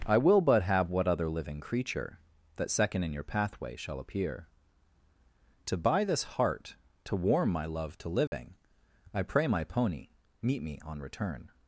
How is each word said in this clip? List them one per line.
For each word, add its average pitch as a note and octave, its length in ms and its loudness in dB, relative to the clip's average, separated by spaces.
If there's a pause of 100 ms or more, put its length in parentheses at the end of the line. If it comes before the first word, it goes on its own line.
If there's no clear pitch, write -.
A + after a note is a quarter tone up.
"I G#2+ 120 4
will F3+ 240 6
but B2+ 220 6
have F#2 280 2
what F2+ 200 2
other E2 200 2
living D#2+ 300 -4
creature F#2 600 -4 (360)
That - 160 -4
second G2+ 320 0
in D#2+ 80 -2
your D2 140 -6
pathway G#2 500 -4
shall C#2 240 -8
appear." D#2 480 -4 (1160)
"To - 120 0
buy C3+ 280 2
this F3+ 180 0 (160)
heart, - 380 0 (260)
to - 140 -4
warm A2+ 340 2
my D#2+ 140 0
love D#2+ 320 -6
to - 120 -8
living, F#2 460 -2 (580)
I G2 100 0
pray D3+ 260 0
my A#2 160 0
pony F#2+ 460 -4 (300)
meet B2+ 220 -2
me D2+ 220 -8
on D#2 160 -8
return." D#2 500 -8 (180)